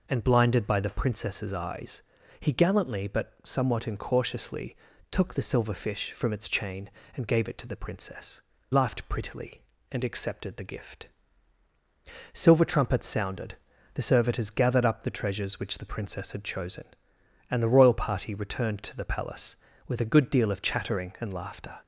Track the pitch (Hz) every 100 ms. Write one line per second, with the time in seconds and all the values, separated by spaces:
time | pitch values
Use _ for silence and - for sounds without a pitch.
0 | _ 127 117 120 120 120 110 101 98 -
1 | 135 113 101 - 101 92 87 - - -
2 | _ _ - - - 127 170 208 175 104
3 | 101 113 - _ - - 131 113 117 104
4 | - 127 123 117 - - - - - _
5 | _ - 180 - - 127 110 98 110 101
6 | - - 120 107 - - 101 95 101 -
7 | - - 110 117 110 - - - - 92
8 | - - - - _ _ _ 135 127 -
9 | - - - - - - _ _ _ -
10 | 98 - - 101 101 - 95 - - -
11 | - _ _ _ _ _ _ _ _ _
12 | - - - - - 160 160 151 131 123
13 | - 117 95 95 - - _ _ _ -
14 | - 127 120 117 107 - 123 127 117 -
15 | 127 - 107 98 98 - 101 - 104 -
16 | 101 - - - - - 90 - - -
17 | _ _ _ _ _ 123 113 131 127 113
18 | - 98 - 101 101 - 117 104 - -
19 | - - - - - - _ _ - 120
20 | 110 151 127 131 110 98 - 120 - 101
21 | 90 - 110 90 98 - - -